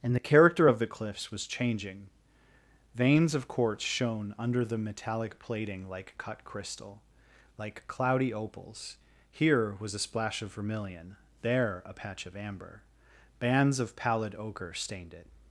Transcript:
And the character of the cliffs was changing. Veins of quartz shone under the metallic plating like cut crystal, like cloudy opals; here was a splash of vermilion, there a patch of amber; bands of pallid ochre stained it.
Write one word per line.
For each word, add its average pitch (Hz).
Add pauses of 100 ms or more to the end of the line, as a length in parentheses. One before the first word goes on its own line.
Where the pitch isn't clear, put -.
And 120
the 123
character 165
of 117
the 113
cliffs -
was 101
changing. 101 (880)
Veins 147
of 131
quartz 110
shone 107
under 120
the 113
metallic 110
plating 101
like 92
cut -
crystal, 101 (560)
like 107
cloudy 131
opals; - (340)
here 123
was 104
a 101
splash 110
of 101
vermilion, 101 (260)
there 117
a 90
patch -
of 90
amber; 98 (560)
bands 131
of 117
pallid 110
ochre 98
stained 87
it. 82 (240)